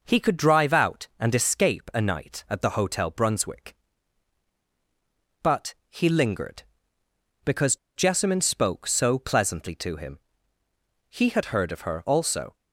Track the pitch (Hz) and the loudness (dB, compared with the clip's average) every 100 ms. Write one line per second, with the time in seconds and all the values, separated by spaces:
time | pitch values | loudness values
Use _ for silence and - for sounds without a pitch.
0 | - 240 - 175 151 156 147 160 101 - | 0 2 2 2 4 4 4 2 2 -2
1 | - _ 117 117 - - 190 98 - 117 | -20 _ 0 2 0 2 0 0 -6 -2
2 | 104 80 - - - 104 110 - 98 - | 0 -2 -6 -18 -8 -4 -2 -2 -2 -2
3 | 85 - 110 107 - - - _ _ _ | -4 0 0 0 -4 -8 -18 _ _ _
4 | _ _ _ _ _ _ _ _ _ _ | _ _ _ _ _ _ _ _ _ _
5 | _ _ _ _ 165 139 - - _ - | _ _ _ _ 0 0 -4 -16 _ 0
6 | 170 165 120 85 - - _ _ _ _ | 2 4 2 0 -8 -12 _ _ _ _
7 | _ _ _ _ - 131 139 - _ - | _ _ _ _ -4 0 0 0 _ 0
8 | 185 185 196 185 - - 104 - - - | 0 2 0 0 -2 0 -2 -2 -4 0
9 | 123 131 - 120 101 85 - 82 90 78 | 0 0 0 0 0 -4 -10 -8 -8 -8
10 | 71 71 _ _ _ _ _ _ _ _ | -10 -14 _ _ _ _ _ _ _ _
11 | _ - 247 226 - 107 87 85 - 82 | _ -2 0 0 0 -2 -2 -4 -6 -6
12 | - 147 160 - 64 _ _ | 0 0 0 -4 -8 _ _